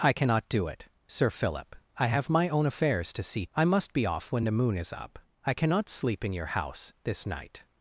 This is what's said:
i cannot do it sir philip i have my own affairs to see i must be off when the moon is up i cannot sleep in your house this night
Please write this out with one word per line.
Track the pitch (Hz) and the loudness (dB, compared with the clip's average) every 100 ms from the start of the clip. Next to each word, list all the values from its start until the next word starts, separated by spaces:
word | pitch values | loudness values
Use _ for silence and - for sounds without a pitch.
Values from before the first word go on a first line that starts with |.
i | 147 | 2
cannot | - 131 110 - | 4 2 2 2
do | 110 82 | -2 -2
it | - - _ | -6 -16 _
sir | - - 123 | -10 0 0
philip | - 107 71 - - _ - | 2 -2 -2 -10 -20 _ -2
i | 120 | 0
have | 139 135 | 0 2
my | 160 175 | 2 4
own | 151 | 2
affairs | 151 - 156 98 85 | 0 2 0 2 -2
to | - | -4
see | - 113 90 - | -4 -4 -4 0
i | |
must | 170 196 - | 2 2 0
be | 143 104 | 0 0
off | 80 - | -2 -2
when | 120 | -2
the | 113 | 2
moon | 110 123 92 | 2 2 0
is | 85 | -4
up | - 110 - _ _ - | -8 -12 -16 _ _ -4
i | |
cannot | 127 160 185 - | 0 2 2 0
sleep | - 127 104 | 0 0 0
in | 104 | -2
your | 90 82 | -4 -4
house | - 71 - - _ | -4 -4 -8 -12 _
this | - 104 104 | -6 -4 -4
night | 73 - - - _ | -8 -10 -20 -20 _